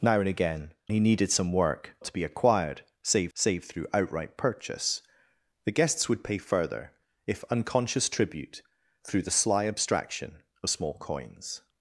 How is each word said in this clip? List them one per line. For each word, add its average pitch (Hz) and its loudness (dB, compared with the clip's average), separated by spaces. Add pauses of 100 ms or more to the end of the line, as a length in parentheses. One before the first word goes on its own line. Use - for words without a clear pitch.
Now 110 6
and 98 2
again, 80 -2 (180)
he 107 2
needed 107 4
some 90 2
work 85 0
to - -10
be 87 -2
acquired 85 2 (200)
save 90 0
save 92 0
through - -8
outright 82 -2
purchase, - -4 (640)
the 107 0
guests 151 2
would 113 0
pay 104 -2
further 82 -2 (340)
if - -4
unconscious 123 0
tribute - -4 (440)
through - 0
the - -6
sly 104 2
abstraction - -4 (200)
of - -2
small 76 -2
coins. - -8 (180)